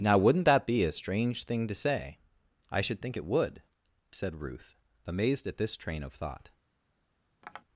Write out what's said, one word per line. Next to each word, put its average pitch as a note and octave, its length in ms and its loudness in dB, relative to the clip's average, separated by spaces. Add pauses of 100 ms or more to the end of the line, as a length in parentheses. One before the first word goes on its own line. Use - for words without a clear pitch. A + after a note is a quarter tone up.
Now G#2 160 6
wouldn't C#3 280 6
that C#3 200 6
be A#2 180 2
a D#2 80 2
strange A#2 520 -2
thing A2+ 240 -2
to G#2 80 -4
say?"" C#3 420 -2 (540)
I G2 100 0
should G2+ 220 -4
think A#2+ 160 -8
it D2 80 -8
would," F2 360 0 (520)
said F2 260 -4
Ruth, B1+ 340 -10 (320)
amazed A2 400 0
at F#2 120 -6
this A2 180 -2
train D#2 280 -8
of C#2+ 100 -10
thought. - 380 -10 (1200)